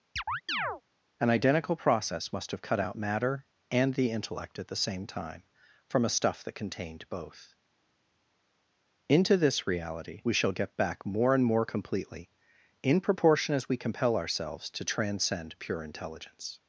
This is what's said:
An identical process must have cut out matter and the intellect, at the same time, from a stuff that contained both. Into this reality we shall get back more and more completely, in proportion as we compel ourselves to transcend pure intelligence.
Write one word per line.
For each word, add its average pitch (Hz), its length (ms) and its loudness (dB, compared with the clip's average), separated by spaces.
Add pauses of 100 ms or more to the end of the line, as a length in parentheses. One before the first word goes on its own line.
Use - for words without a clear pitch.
(1200)
An 120 100 2
identical 139 460 2
process 107 580 0
must - 180 -8
have 98 100 -6
cut 107 180 0
out 95 180 -4
matter 113 500 2 (240)
and 127 240 2
the 127 160 2
intellect, 107 500 -6
at 90 80 -8
the - 80 -6
same 98 300 -4
time, 85 360 -8 (460)
from 123 160 2
a 110 60 2
stuff - 340 -2
that - 100 -8
contained 85 560 -8
both. 82 440 -10 (1500)
Into 185 280 6
this 156 320 2
reality 82 560 -6
we 117 100 2
shall 101 180 2
get 95 240 -4
back 87 300 -2
more 113 280 2
and 131 100 4
more 113 220 2
completely, 95 680 -6 (520)
in 147 180 6
proportion 160 540 4
as 131 140 0
we 127 80 2
compel 117 400 0
ourselves 80 540 -4
to - 140 -8
transcend 98 760 -4
pure 85 240 -6
intelligence. - 760 -12 (100)